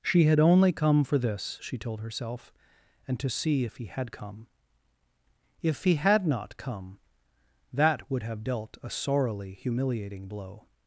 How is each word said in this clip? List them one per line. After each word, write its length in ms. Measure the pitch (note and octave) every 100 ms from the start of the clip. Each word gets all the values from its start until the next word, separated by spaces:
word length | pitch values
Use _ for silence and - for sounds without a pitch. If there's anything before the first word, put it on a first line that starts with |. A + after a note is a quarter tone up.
She 220 | - F3
had 160 | D#3 D#3
only 320 | D#3+ F3+ F#3+
come 320 | F3 D#3 D3
for 140 | C#3 C#3+
this, 420 | A#2+ G2+ - -
she 180 | - A#2+
told 220 | A#2+ G#2+
herself 520 | A2 - A#2 A#2+ - _ _ _ _ _ -
and 120 | B2+
to 100 | C3+
see 340 | - D#3+ C#3+
if 140 | A#2 -
he 80 | A2
had 280 | - B2
come. 360 | - G#2 G#2 A#2 _ _ _ _ _ _ _ _ _ _ _
If 240 | E3 D3 F#3
he 100 | D3+
had 320 | F3 G#3 F#3
not 300 | A#2 G#2+ -
come! 420 | - G#2 F#2 G2+ _ _ _ _ _ _ _
That 400 | B2 D#3 C#3 -
would 120 | C3
have 200 | G#2+ G#2+
dealt 340 | A2+ A#2+ A2 -
a 60 | B2
sorrily 640 | - - C#3+ B2+ G2+ G2
humiliating 760 | F#2 B2+ A#2+ C3+ A#2+ G2+ F#2+ F#2+
blow. 400 | G#2 F#2+ G2+ _ _